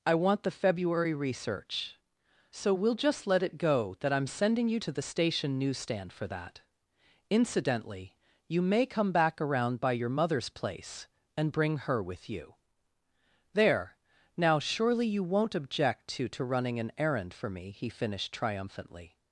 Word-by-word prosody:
I 165 - +5
want 195 +5 +3
the 190 - -1
February 170 -3 +2
'Research.' 140 -4 -4 0.6
So 200 - +1
we'll 220 +6 +2
just 285 0 0
let 185 -1 +4
it 165 -4 -3
go 125 - +2
that 140 - 0
I'm 135 -1 +2
sending 225 - +2
you 230 0 0
to 170 -5 -4
the 145 -1 -4
station 155 -3 0
newsstand 125 -8 -3
for - - -7
that. - - -11 0.7
Incidentally, 120 - 0 0.3
you 175 +2 +1
may 210 +8 +4
come 215 -5 0
back 160 -2 +3
around 125 -5 0
by 130 -2 +3
your 120 0 -1
mother's 150 -1 +1
place - - -8 0.3
and 155 0 0
bring 155 0 +1
her 120 -2 -1
with 90 -2 -11
you. - - -9 1.0
There, - - +4 0.4
now 160 -3 +5
surely 235 +8 +2
you 205 -3 0
won't 200 +3 +1
object 140 -7 0
to - - -3
to 140 - -5
running 125 -2 -1
an 115 -1 -5
errand 130 - -1
for - - -7
me!" 95 +1 -10
he 115 +4 -7
finished 105 -3 -4
triumphantly. 95 -6 -7
155 Hz, 160 wpm, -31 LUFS, 120-185 Hz, 1.0 s, I